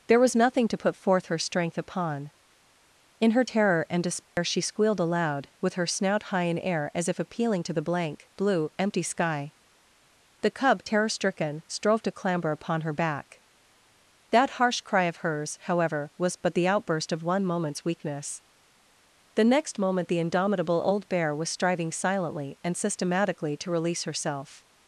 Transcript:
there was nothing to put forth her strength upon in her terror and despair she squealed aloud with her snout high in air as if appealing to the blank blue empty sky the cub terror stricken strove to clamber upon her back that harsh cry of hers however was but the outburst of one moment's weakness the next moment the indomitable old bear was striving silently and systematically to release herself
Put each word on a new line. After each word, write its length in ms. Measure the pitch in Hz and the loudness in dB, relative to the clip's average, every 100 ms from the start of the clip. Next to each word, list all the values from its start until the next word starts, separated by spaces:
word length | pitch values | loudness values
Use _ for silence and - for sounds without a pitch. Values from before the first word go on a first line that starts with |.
| - | 4
there 120 | 233 | 6
was 160 | 254 | 6
nothing 320 | 226 240 262 226 | 6 4 4 0
to 80 | |
put 200 | 196 226 | 2 0
forth 320 | 208 - 185 - | 0 2 2 2
her 120 | 165 | -4
strength 380 | - 185 170 175 | -2 -2 -2 -4
upon 540 | - 190 170 143 147 _ _ _ _ _ _ _ _ _ | -6 -4 -4 -4 -8 _ _ _ _ _ _ _ _ _
in 100 | 226 | 4
her 140 | 233 | 4
terror 440 | 247 226 208 165 - | 2 4 4 4 2
and 140 | 175 | 0
despair 420 | 175 - _ - | 0 -4 _ -4
she 160 | 170 185 | -2 -2
squealed 400 | - - 214 190 | -2 0 2 2
aloud 480 | 165 170 165 143 139 _ | 0 0 0 -2 -8 _
with 140 | - | -2
her 120 | - 170 | -2 -4
snout 380 | - 190 208 | 0 0 0
high 200 | - 190 | -2 -2
in 140 | 175 170 | 0 -2
air 320 | 185 165 147 | -2 -2 -2
as 140 | - 175 | -4 -4
if 100 | 175 | -4
appealing 440 | 165 - 233 190 | -6 -2 -2 -2
to 80 | 170 | -2
the 100 | 160 | -4
blank 460 | 151 175 165 147 - - | -2 -2 -4 -8 -16 -4
blue 340 | 196 180 156 - | 0 0 -2 -2
empty 240 | 196 185 | -2 -2
sky 520 | 165 - 170 147 147 _ _ _ _ _ _ _ _ _ | -4 -4 -2 -2 -8 _ _ _ _ _ _ _ _ _
the 80 | 214 | -4
cub 340 | - 269 196 | 0 2 2
terror 260 | - 214 214 | 2 0 0
stricken 540 | - 196 - 156 151 _ | 0 -4 -2 -4 -6 _
strove 340 | - 208 220 | -2 0 2
to 100 | 202 | -2
clamber 400 | - 196 180 165 | -4 -2 0 -2
upon 300 | 151 - 160 | -4 -2 -2
her 120 | 160 | -2
back 480 | 151 165 143 - - _ _ _ _ _ _ _ _ _ | -2 -2 -2 -10 -20 _ _ _ _ _ _ _ _ _
that 200 | 226 262 | 4 4
harsh 300 | - 247 233 | 2 0 0
cry 220 | - 196 | 0 2
of 140 | 175 165 | 2 -2
hers 420 | 175 151 151 - | -4 -4 -6 -10
however 500 | - 175 165 151 147 - | -2 2 2 0 -6 -2
was 180 | 180 - | -2 0
but 200 | 175 175 | -2 2
the 120 | 175 | 2
outburst 440 | 208 - 156 - | 0 0 -4 -2
of 100 | 160 | -4
one 240 | 165 190 185 | -2 0 0
moment's 380 | 170 156 147 | -2 -4 -4
weakness 580 | 175 170 151 143 143 - _ _ _ _ _ _ _ _ _ - | -6 -4 -6 -8 -10 -12 _ _ _ _ _ _ _ _ _ 2
the 80 | |
next 340 | 226 269 311 - | 4 4 2 -2
moment 300 | 190 185 165 | 0 0 0
the 100 | 170 | 0
indomitable 640 | 165 180 196 190 170 170 | 2 2 2 0 2 2
old 260 | - 202 - | 2 0 0
bear 280 | 180 160 147 | -2 0 -2
was 140 | 165 | -6
striving 420 | - 180 180 165 | -2 0 0 -2
silently 680 | - 185 196 160 143 139 - | -2 -2 -2 -2 -6 -10 -6
and 120 | 175 175 | -6 -2
systematically 800 | 208 - 180 180 196 170 156 147 | -4 -2 0 0 0 -2 -4 -4
to 120 | 185 | -2
release 340 | 170 165 170 | -2 -2 -4
herself 640 | 165 147 165 143 139 - _ _ | -6 -6 -6 -6 -10 -20 _ _